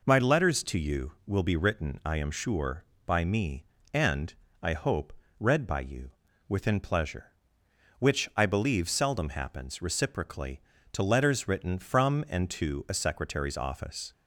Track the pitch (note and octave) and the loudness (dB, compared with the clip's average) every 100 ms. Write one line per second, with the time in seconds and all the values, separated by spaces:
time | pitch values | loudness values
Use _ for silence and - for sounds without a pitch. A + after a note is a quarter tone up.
0 | - C3+ B2+ D#3 F#3 C#3+ - F2+ D2 C#2+ | 6 6 6 4 4 2 -2 -2 0 -2
1 | C2 - - G2+ F2+ E2 G2 G#2 D2+ C2 | -4 -12 -2 0 2 4 2 2 -6 -4
2 | D#2 D#2 D2 - - F#2 C2+ C2 _ _ | -4 -2 -2 -4 -4 -2 -2 -6 _ _
3 | - E2+ E2+ A2 F2 C#2 - _ _ C#3+ | -2 0 2 0 -2 -6 -12 _ _ 0
4 | C3+ C#2 D#2 - _ _ F2 D#2 - D2+ | 0 0 -4 -10 _ _ -4 -2 0 -2
5 | - - _ _ G#2+ D3+ G2+ C#2+ C2 C2 | -4 -16 _ _ 0 0 0 -4 -6 -10
6 | B1+ _ _ _ _ G2 A2 G2+ - F2 | -12 _ _ _ _ -2 0 0 0 0
7 | D#2 - - _ _ _ _ _ _ _ | 0 -6 -18 _ _ _ _ _ _ _
8 | C3+ - - - G#2 G2+ B2 G2+ E2+ - | 2 2 -2 2 4 4 2 0 0 0
9 | C#3 B2+ D#2 D2+ C2 - C2 - F2 - | 0 0 -4 -4 -6 -8 -12 -6 -4 -2
10 | C3+ - D#2+ - C2+ C2+ _ _ _ - | -2 -2 -8 -6 -8 -8 _ _ _ -2
11 | G2 A#2+ C#3+ C3 - F#2+ F2+ F#2 - B2+ | 2 4 4 2 0 -2 0 -4 0 2
12 | C3+ C#3+ D3+ F2 F2+ - D#2 C#2+ - G2 | 4 0 -2 -2 -2 -2 -4 -4 -6 -2
13 | E2 - D#2 D2 C#2+ C#2 C2 C#2 - - | -2 -2 -6 -2 -4 -4 -6 -6 -10 -10
14 | - _ | -14 _